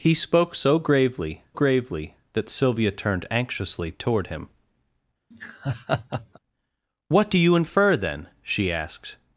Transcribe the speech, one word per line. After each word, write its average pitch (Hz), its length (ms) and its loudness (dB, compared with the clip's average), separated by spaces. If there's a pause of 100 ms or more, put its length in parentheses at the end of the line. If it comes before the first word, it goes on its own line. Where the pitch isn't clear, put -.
He 165 140 4
spoke 170 400 0
so 147 240 2
gravely 127 720 0
gravely 123 640 0 (180)
that 107 160 -4
Sylvia 113 420 2
turned 95 380 -4
anxiously 101 640 -4
toward 104 420 -2
him. 78 160 -10 (2500)
"What 208 200 2
do 190 100 2
you 170 180 6
infer, 185 400 2
then?" 80 320 -6 (160)
she 95 260 -2
asked. - 460 -8 (200)